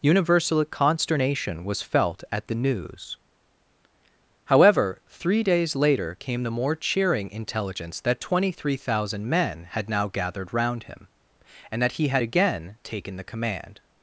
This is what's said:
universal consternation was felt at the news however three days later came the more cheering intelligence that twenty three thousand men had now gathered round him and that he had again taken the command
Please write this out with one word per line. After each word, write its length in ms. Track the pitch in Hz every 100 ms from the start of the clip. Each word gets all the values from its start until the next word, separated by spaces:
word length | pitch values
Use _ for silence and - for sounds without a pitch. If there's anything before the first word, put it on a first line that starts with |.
universal 600 | 143 190 170 175 - 156
consternation 960 | 151 - 143 160 - 156 131 139 - 85
was 200 | 92 104
felt 400 | - 147 92 82 -
at 160 | 107 -
the 80 |
news 640 | 113 135 110 80 - - - _ _ _ _ _ _ _ _ _ _ _ _
however 540 | - 135 190 175 98 - _
three 360 | - 170 220
days 320 | 208 175 165
later 400 | 135 147 127 85
came 260 | 87 - 123
the 80 | 120
more 260 | 117 135
cheering 540 | 156 - 190 190 123 98
intelligence 720 | 107 110 110 98 - 85 -
that 180 | 120 123
twenty 320 | - 180 196
three 260 | - 147 139
thousand 520 | - 110 107 104 110
men 380 | 165 135 82 85
had 220 | 113 104
now 160 | 107 104
gathered 440 | 98 90 98 92
round 320 | 117 120 120
him 240 | - - - _ _ _ _ - -
and 140 | 117
that 180 | 123 -
he 60 | 143
had 160 | 131
again 560 | 117 170 190 95 85 107
taken 320 | - 107 - 95
the 80 |
command 560 | - 113 117 95 - 104 _ _